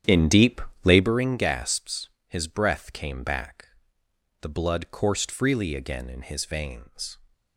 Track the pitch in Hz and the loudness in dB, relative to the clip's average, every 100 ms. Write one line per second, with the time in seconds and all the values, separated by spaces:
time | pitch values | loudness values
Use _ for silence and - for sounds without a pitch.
0 | - 87 80 101 120 - - - 90 92 | 6 4 6 6 6 2 -12 -2 6 6
1 | 95 120 131 123 90 64 58 - - - | 6 -2 -2 -2 -2 -2 -4 -6 -6 -12
2 | - _ _ 90 78 - 104 73 - - | -12 _ _ -8 -6 0 0 -2 -8 -12
3 | 76 67 64 67 57 - - _ _ _ | -10 -8 -6 -6 -8 -18 -20 _ _ _
4 | _ _ _ _ 78 76 85 85 82 - | _ _ _ _ -8 -4 -2 -2 -6 -4
5 | 104 95 - - 131 131 92 69 65 64 | -2 -2 -6 -2 -2 0 -2 -6 -6 -8
6 | 62 64 - 71 - 78 71 65 - - | -10 -14 -10 -10 -8 -8 -8 -12 -20 -14
7 | - - _ _ _ | -14 -14 _ _ _